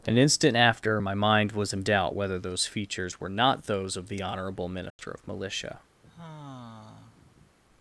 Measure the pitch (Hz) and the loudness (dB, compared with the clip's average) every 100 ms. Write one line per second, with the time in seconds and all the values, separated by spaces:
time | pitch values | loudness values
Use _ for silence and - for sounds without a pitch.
0 | - 117 147 - 151 117 120 113 110 107 | 4 6 6 6 4 6 4 4 0 0
1 | 98 101 104 107 104 107 101 98 95 101 | 0 2 4 4 4 0 -2 -2 2 2
2 | 85 98 98 92 90 90 - 110 101 - | 2 0 -2 -2 -4 -4 -4 -4 -6 -6
3 | 92 - 92 98 127 - - 98 95 95 | -6 -6 -6 2 2 2 -2 -2 -2 -6
4 | 92 98 95 95 95 92 87 92 92 - | -6 -6 -6 -4 -6 -6 -6 -6 -8 -12
5 | - - - 95 98 - - - _ _ | -14 -12 -10 -8 -6 -6 -8 -12 _ _
6 | - 170 165 151 143 131 117 110 110 110 | -20 -20 -18 -16 -14 -14 -16 -18 -20 -20
7 | 113 _ - _ - _ _ _ | -20 _ -20 _ -20 _ _ _